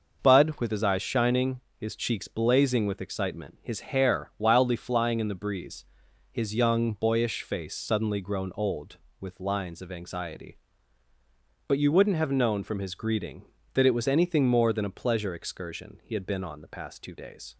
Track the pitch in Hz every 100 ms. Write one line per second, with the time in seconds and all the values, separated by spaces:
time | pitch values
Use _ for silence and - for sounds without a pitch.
0 | _ _ 139 131 156 147 113 107 104 95
1 | - 127 120 123 131 127 _ _ 110 -
2 | - 113 - - 117 127 139 123 104 95
3 | 95 - 95 80 71 - - 113 - 135
4 | 131 82 - _ 107 123 127 120 - 120
5 | 117 117 107 92 104 98 - - - _
6 | - _ _ - 110 107 120 117 117 107
7 | 113 113 117 - - 95 78 - - 110
8 | 110 104 92 98 95 - 104 80 76 -
9 | - _ 95 - 95 101 90 85 87 87
10 | 87 90 87 76 69 - _ _ _ _
11 | _ _ _ _ _ _ _ 143 143 170
12 | 202 165 151 135 120 104 95 101 95 -
13 | 113 110 85 76 - _ _ - 131 120
14 | 123 147 175 156 131 120 113 107 101 -
15 | 123 113 104 85 - - 85 82 85 -
16 | _ 107 95 95 90 73 78 - 76 -
17 | - 82 67 52 -